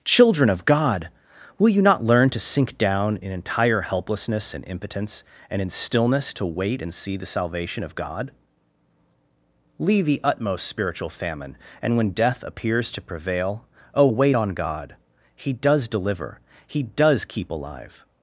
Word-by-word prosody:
Children 225 - +7
of 90 -3 -2
God! 130 - +2 0.5
will 220 - +8
you 200 -2 +4
not 195 -9 +5
learn 120 +3 +6
to 125 -3 -2
sink 135 +1 +3
down 105 0 +1
in 95 +1 -10
entire 110 +4 +1
helplessness 105 +4 -3
and - - -11
impotence 100 +3 -7 0.2
and 100 - -4
in 95 - -4
stillness 120 +8 +2
to - - -7
wait 95 +8 -3
and 85 - -7
see 95 +3 -3
the 95 -1 -9
salvation 85 -1 -3
of - - -10
God? - - -7 1.5
Leave 195 -1 +2
the 145 -2 +2
utmost 105 -10 -1
spiritual - - -4
famine, 70 -6 -8 0.2
and 120 0 0
when 110 -3 +2
death 115 +6 0
appears 115 +1 -2
to - - -6
prevail, 95 +4 -5 0.3
oh, 140 0 +6
wait 135 +2 +3
on 110 -5 +1
God. 90 - -6 0.4
He 135 - -5
does 140 0 +2
deliver. 100 -5 -4 0.3
He 150 -1 -4
does 145 +2 +3
keep - - -8
alive. 70 -4 -11
110 Hz, 160 wpm, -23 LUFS, 95-135 Hz, 1.5 s, will